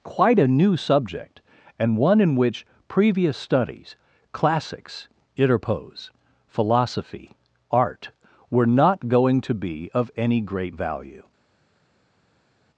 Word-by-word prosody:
Quite 235 Hz, +1 st, +3 dB
a 140 Hz, -, +5 dB
new 165 Hz, +9 st, +3 dB
subject, 140 Hz, -, -2 dB, 0.4 s
and 115 Hz, 0 st, 0 dB
one 205 Hz, -, +5 dB
in 160 Hz, -9 st, +2 dB
which 125 Hz, -3 st, -1 dB, 0.2 s
previous 190 Hz, -, +2 dB
studies, -, -, -3 dB, 0.4 s
Classics, -, -, -4 dB, 0.3 s
Interpose, 130 Hz, -4 st, -1 dB, 0.4 s
Philosophy, 115 Hz, +2 st, -2 dB, 0.4 s
Art, -, -, -1 dB, 0.4 s
were 120 Hz, 0 st, +2 dB
not 140 Hz, +3 st, +3 dB
going 130 Hz, +1 st, +3 dB
to 130 Hz, -, -4 dB
be 85 Hz, -5 st, -8 dB
of 125 Hz, -2 st, -2 dB
any 120 Hz, +1 st, 0 dB
great 95 Hz, -4 st, -7 dB
value. 70 Hz, -4 st, -9 dB
125 Hz, 110 wpm, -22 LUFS, 110-145 Hz, 0.4 s, a